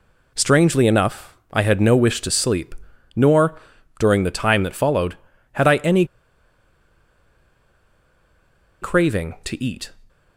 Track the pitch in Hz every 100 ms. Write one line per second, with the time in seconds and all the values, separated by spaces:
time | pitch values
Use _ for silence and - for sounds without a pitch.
0 | _ _ _ - - 143 170 131 113 107
1 | 98 - - _ _ - 104 101 110 123
2 | 120 - 95 - 131 92 - - - -
3 | _ - 135 156 160 - - _ _ _
4 | 107 101 92 - 110 110 92 - 139 123
5 | 90 - _ _ _ - 147 147 160 185
6 | 180 _ _ _ _ _ _ _ _ _
7 | _ _ _ _ _ _ _ _ _ _
8 | _ _ _ _ _ _ _ _ - 175
9 | 170 104 82 - - - 127 - - -
10 | _ _ _